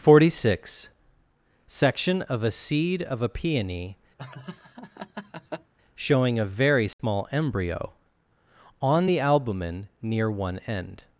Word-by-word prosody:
Forty 150 -5 +8
six, 90 - -3 0.8
Section 185 0 +2
of 125 -3 -4
a 115 - +2
seed 170 - +1
of 130 -7 -6
a 120 - 0
Peony, 95 - -4 2.0
showing 130 -5 +2
a 110 - 0
very 120 +3 +3
small 100 -1 -3
embryo 115 - -3 0.9
on 160 +7 +3
the 180 -3 +3
albumen, 105 - 0
near 110 -1 -1
one 95 -3 -5
end. 95 -5 -8
115 Hz, 105 wpm, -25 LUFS, 100-150 Hz, 2.0 s, Forty